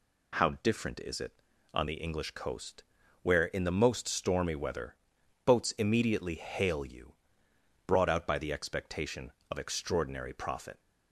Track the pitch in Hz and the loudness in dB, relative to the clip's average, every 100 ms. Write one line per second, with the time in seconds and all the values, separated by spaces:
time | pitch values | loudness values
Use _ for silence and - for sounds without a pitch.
0 | _ _ _ - 82 69 113 107 69 - | _ _ _ 0 0 2 -2 0 -6 -8
1 | - - - _ _ _ _ - 78 80 | -10 -8 -8 _ _ _ _ -2 -2 -2
2 | 82 78 73 - - 62 - - _ _ | -4 -4 -6 -6 -6 -6 -10 -18 _ _
3 | _ _ 87 87 82 98 87 92 123 117 | _ _ 2 4 4 0 0 4 4 4
4 | - - - 90 87 76 69 62 58 _ | -6 -2 2 2 2 -2 -4 -4 -10 _
5 | _ _ _ _ - 120 - - 104 117 | _ _ _ _ 4 6 4 0 2 4
6 | 117 104 90 80 - - 92 78 65 62 | 2 0 -2 -6 -8 0 0 0 -6 -12
7 | - _ _ _ _ _ _ _ - 92 | -18 _ _ _ _ _ _ _ 4 6
8 | 85 82 - 73 76 73 - 71 - - | 6 4 2 -2 -2 -4 -4 -6 -4 -6
9 | 76 - 64 _ _ - - - - 90 | -6 -6 -12 _ _ -8 -6 -6 0 0
10 | 69 67 64 - - 62 - - _ _ | 0 -4 -8 -6 -6 -6 -8 -16 _ _
11 | _ | _